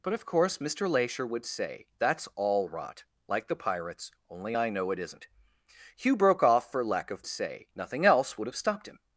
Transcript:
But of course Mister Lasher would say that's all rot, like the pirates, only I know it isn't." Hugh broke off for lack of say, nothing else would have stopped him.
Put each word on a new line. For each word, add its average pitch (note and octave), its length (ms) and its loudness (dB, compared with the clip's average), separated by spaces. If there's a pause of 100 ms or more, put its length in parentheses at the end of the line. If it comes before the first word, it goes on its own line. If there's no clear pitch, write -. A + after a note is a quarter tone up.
But F#3 100 -2
of A3+ 120 -8
course F3+ 360 2
Mister D3+ 280 -2
Lasher B2+ 360 0
would A#2 200 -4
say - 400 -6 (140)
that's C#3 360 0
all G2+ 340 0
rot, D#2+ 340 -10 (240)
like G#2 200 -2
the E3+ 80 -2
pirates, F2 560 -6 (200)
only G2+ 260 -6
I A#2 140 2
know G2 240 -2
it F2+ 60 -4
isn't." - 280 -10 (680)
Hugh C4 180 2
broke G3 260 6
off A#2+ 300 6
for B2+ 140 -2
lack F#2+ 260 -2
of F#2+ 160 -10
say, E2 500 -8
nothing B2+ 300 -4
else C3+ 320 4
would G#2+ 100 -6
have C3 80 -10
stopped G#3 320 -4
him. - 140 -20 (160)